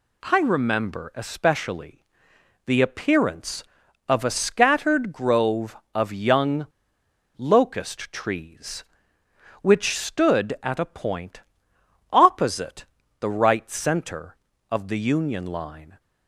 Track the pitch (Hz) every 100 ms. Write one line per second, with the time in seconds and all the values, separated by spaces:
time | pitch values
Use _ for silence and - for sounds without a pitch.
0 | _ _ - 381 294 160 120 110 107 87
1 | 82 - - - 170 151 - 87 - _
2 | _ _ _ _ _ _ - 127 127 -
3 | - 302 147 82 - - - _ _ _
4 | - 127 123 - - - 247 294 302 302
5 | 233 151 127 117 113 113 110 - _ 110
6 | 107 101 107 131 139 147 147 _ _ _
7 | _ _ _ - 131 220 262 - - -
8 | - - - 92 80 82 - - - _
9 | _ _ _ _ - - 190 202 - -
10 | - - 320 127 104 - 131 131 170 -
11 | - 90 92 - _ _ _ _ _ _
12 | _ 233 330 - 127 98 87 - - _
13 | _ _ 107 104 113 113 - - - 160
14 | - 85 87 _ _ _ _ 110 98 110
15 | 110 151 156 101 90 87 78 78 78 92
16 | _ _